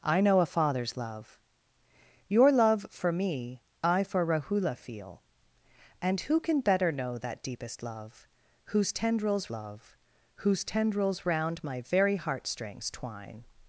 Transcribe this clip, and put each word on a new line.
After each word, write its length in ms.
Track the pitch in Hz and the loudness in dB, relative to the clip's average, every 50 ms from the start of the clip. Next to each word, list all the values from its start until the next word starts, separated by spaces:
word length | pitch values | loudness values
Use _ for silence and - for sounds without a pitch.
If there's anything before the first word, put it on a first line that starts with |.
| - | 0
I 160 | 156 156 185 | 0 2 4
know 200 | 202 202 196 185 | 4 6 6 6
a 80 | 175 | 4
father's 500 | 165 - 170 156 147 131 127 120 113 - | 2 2 0 2 2 0 -2 -4 -6 -6
love. 400 | 123 120 113 110 110 110 - - _ _ _ _ _ _ _ _ _ _ _ _ _ - _ _ _ _ | -8 -8 -8 -8 -10 -12 -16 -20 _ _ _ _ _ _ _ _ _ _ _ _ _ -20 _ _ _ _
Your 240 | _ 202 220 254 285 | _ 6 8 8 8
love 360 | 277 254 226 220 220 208 202 - | 8 6 6 6 4 2 -2 -12
for 220 | - - - 175 | -10 -2 -2 0
me 500 | 165 175 196 196 160 131 120 120 127 120 _ _ _ _ - | 0 0 -2 -2 -2 -4 -6 -8 -12 -14 _ _ _ _ 0
I 200 | 170 175 190 196 | 2 2 2 0
for 220 | - - 185 170 | 0 0 0 2
Rahula 500 | 165 165 156 139 - 202 208 190 156 123 | 2 0 -2 0 -2 -2 0 0 -2 -4
feel, 460 | - - - 117 104 95 95 85 - _ _ _ _ _ _ _ _ _ _ _ - - - _ _ | -6 -10 -12 -12 -10 -12 -12 -16 -18 _ _ _ _ _ _ _ _ _ _ _ -20 -20 -20 _ _
And 200 | - 185 196 190 | -2 0 0 0
who 180 | - - 311 330 | 0 0 0 0
can 220 | 320 - 320 285 | 2 2 0 2
better 300 | 254 208 190 180 185 170 | 4 2 2 4 2 0
know 280 | 151 135 127 123 123 117 | 0 -2 -4 -4 -6 -6
that 240 | - 123 - - - | -6 -8 -8 -8 -8
deepest 400 | 135 123 - 120 113 - - - | -10 -8 -8 -10 -12 -10 -10 -8
love 440 | 120 110 110 107 110 - - - _ _ _ _ _ _ _ _ | -10 -8 -10 -12 -14 -16 -20 -20 _ _ _ _ _ _ _ _
Whose 260 | - - 214 202 - | -2 0 0 0 0
tendrils 600 | - - 226 226 226 220 208 214 202 202 185 - | -2 -2 -2 0 0 0 0 0 -2 -2 -2 -6
love 460 | 113 110 107 104 104 104 - - _ _ _ _ _ _ _ _ _ | -8 -8 -8 -10 -12 -14 -16 -20 _ _ _ _ _ _ _ _ _
Whose 280 | - - 202 196 - - | -2 2 2 2 2 -2
tendrils 640 | - - 220 220 220 202 202 196 196 190 - - | -4 -2 0 0 0 0 0 0 0 -2 -2 -2
round 400 | 180 165 156 160 165 196 - - | 0 0 0 0 -2 -4 -4 -6
my 160 | 147 131 127 | -8 -8 -8
very 340 | 120 - - 185 196 196 202 | -4 2 4 4 4 4 2
heartstrings 760 | 180 151 160 139 123 - - - - 117 104 98 - - - | 0 -2 -4 -4 -4 -4 -10 -8 -8 -8 -10 -10 -10 -12 -12
twine! 540 | - - - 120 107 101 101 104 110 113 120 - _ - - | -10 -8 -10 -8 -8 -10 -12 -12 -14 -16 -18 -20 _ -20 -20